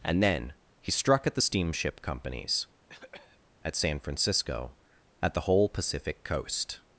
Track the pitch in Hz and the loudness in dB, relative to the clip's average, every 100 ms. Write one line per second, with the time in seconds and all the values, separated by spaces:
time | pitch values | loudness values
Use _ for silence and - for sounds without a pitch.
0 | - 87 101 78 62 - _ _ - - | 2 4 4 2 -4 -12 _ _ -4 -2
1 | - 135 156 - - 98 85 80 - - | 4 4 4 0 0 2 0 0 -4 -4
2 | - 69 65 62 - - - _ _ - | -6 -6 -6 -8 -4 -4 -4 _ _ -20
3 | - - - _ _ _ 80 - 85 73 | -18 -20 -20 _ _ _ -6 0 0 0
4 | - 71 - 95 - 60 62 - _ _ | -4 -2 0 0 -2 -6 -6 -14 _ _
5 | _ _ 90 85 - 95 104 - - 65 | _ _ 0 0 4 6 4 0 -4 -4
6 | - - - 73 - - - - _ | -6 -8 -4 -4 -2 -6 -6 -10 _